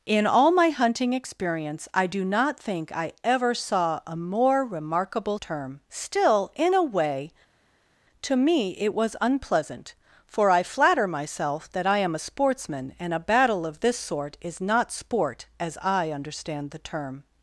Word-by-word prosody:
In 215 0 +4
all 250 +9 +7
my 340 -2 +6
hunting 250 -2 +1
experience 165 -11 -5
I 185 0 +3
do 190 +1 -3
not 250 +9 +1
think 170 -7 -6
I 165 -1 -5
ever 245 +1 +3
saw 185 -9 0
a 165 - -9
more 240 +11 +2
remarkable 190 +3 -3
term. 140 -7 -9
Still, 225 - +2
in 340 +6 +2
a 375 -2 +5
way, 155 - -2 0.9
to 270 - -1
me 260 - +2
it 210 0 -1
was 220 0 -1
unpleasant, 260 +4 -1 0.3
for 205 -3 +2
I 175 -1 +6
flatter 280 - +4
myself 150 -1 -5
that 185 -1 -3
I 200 +1 +4
am 180 -4 0
a 155 - -6
sportsman 250 - -2
and 175 -1 -4
a 165 - -1
battle 215 -1 +3
of 155 -1 -9
this 240 +1 +2
sort 145 -9 -6
is 170 0 -9
not 220 +5 +1
sport - - -3
as 170 -3 -6
I 185 -4 +1
understand 145 0 -8
the 160 - -13
term. 140 -4 -9
190 Hz, 165 wpm, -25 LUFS, 160-245 Hz, 0.9 s, all